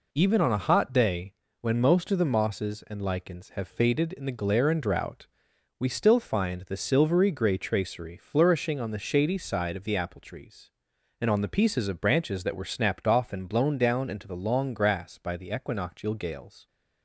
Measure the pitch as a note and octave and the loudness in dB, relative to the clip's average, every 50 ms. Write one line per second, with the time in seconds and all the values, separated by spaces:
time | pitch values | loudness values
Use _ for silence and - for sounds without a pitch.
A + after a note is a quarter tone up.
0 | _ _ _ C#3+ F3+ F#3+ A3 G#3 E3 B2+ A2 G2+ - - E3 G3 - - B2 B2+ | _ _ _ 2 2 4 4 4 4 4 2 0 2 2 2 2 2 2 2 4
1 | A#2 G2+ F2 F2 F2+ G2 _ _ _ _ _ _ - A#2 A2+ A#2+ A#2+ C3+ F3 F3+ | 4 4 2 -2 -6 -10 _ _ _ _ _ _ -2 -2 0 4 4 4 4 4
2 | - - G3+ F3 F3 D3 A#2+ A2 G#2+ A2 G#2 - G#2+ G#2 G#2 - - - G#2+ G#2 | 2 0 0 0 0 2 2 2 2 0 -2 -4 -4 -4 -4 -6 -10 -10 -8 -4
3 | G2 F#2+ F#2 F#2 _ - F2+ F2+ F2 - - G2+ F#2 - _ - A#2+ A#2+ A#2+ B2+ | -2 -2 -2 -2 _ -8 -14 -14 -14 -10 -8 -8 -8 -6 _ 2 2 2 4 2
4 | E3+ E3 - - C3+ C3+ B2+ A2+ G#2 G2+ G#2 A#2 C3+ D3+ E3 D#3+ - A2 F2+ F2 | -2 -4 -4 -6 -6 -6 -4 -2 0 2 2 4 4 2 0 0 0 0 0 0
5 | E2+ E2+ - _ - _ _ _ _ _ _ _ _ _ _ _ B2+ C3 - - | -2 -4 -8 _ -20 _ _ _ _ _ _ _ _ _ _ _ -4 -4 -4 2
6 | - G#3 A#3 A#3+ - - C3+ G#2 F#2+ F2+ F#2 F2+ F#2+ _ G2 F#2+ - - C3 C3+ | 4 4 4 4 2 -2 -2 -2 0 -2 -4 -6 -6 _ -8 -8 -2 0 4 4
7 | D#3 D#3 E3+ F3+ F#3+ G3+ D3+ - A2+ G#2 F#2+ F#2+ - - - G2+ F#2+ - - - | 4 4 4 2 2 2 2 2 2 2 2 0 -2 -2 -2 -2 -2 -2 -8 -12
8 | E2+ E2 E2+ - _ _ - C#3+ E3 F3+ E3+ D3+ - - D3+ C#3 A#2+ A2+ G#2+ G#2 | -12 -12 -12 -16 _ _ 2 4 6 6 4 2 0 -4 -4 -4 -4 -4 -6 -6
9 | - - - C#3+ D3 D#3 F#3+ F#3+ - - - F2+ F2 E2+ F2+ F#2+ G2 G#2+ G#2 F#2 | -6 0 2 2 2 2 -2 -4 -4 -4 -2 -2 -2 -2 -4 -6 -4 -2 0 0
10 | F2 E2+ - - - - F2+ D#2 - - - - - _ _ _ _ _ _ _ | -2 -4 -8 -18 -18 -16 -16 -16 -16 -18 -20 -20 -20 _ _ _ _ _ _ _
11 | _ _ _ _ A#2 A#2 G#2+ G#2 G2+ G2 - - A3 G#3+ - - G#2 G2+ F#2 - | _ _ _ _ 0 0 2 2 0 0 2 2 2 2 2 0 -2 -2 -4 0
12 | - G#2 B2 E3 D#3+ - G2+ F#2 F2+ G2+ - F#2 F#2+ - - - A2+ G2+ F#2 - | 0 2 2 2 0 -2 -6 -4 -4 -4 -4 -4 -8 -8 -4 0 0 0 0 0
13 | - A2 A2+ B2 A#2+ - - F#2+ F#2+ F2+ G2+ A#2+ C3 D3+ D3 B2+ A#2+ A#2+ A#2+ B2+ | 0 2 2 2 0 -2 -8 -10 -8 -2 0 0 0 0 0 2 0 0 2 0
14 | C3+ A#2 F#2+ G#2 - G2+ F#2+ F2+ F#2 G#2+ A#2+ C3 C#3 C3+ A#2 G2+ G#2 G#2 G2+ F2 | -2 -4 -6 -8 -8 -10 -8 -4 -2 -2 0 0 -2 -4 -2 0 2 2 2 0
15 | F2 - - - _ F2+ F2 E2+ F2+ F2+ G2+ B2+ _ - A#2+ G2+ F2+ E2+ _ - | -4 -14 -18 -10 _ -6 -6 -6 -6 -6 -6 -6 _ -6 -4 -4 -4 -6 _ -6
16 | - G#2+ A2 G#2 - E2+ D2+ C2+ B1+ - - - - _ _ _ _ _ _ _ | -4 -4 -4 -4 -4 -6 -6 -8 -10 -16 -20 -20 -20 _ _ _ _ _ _ _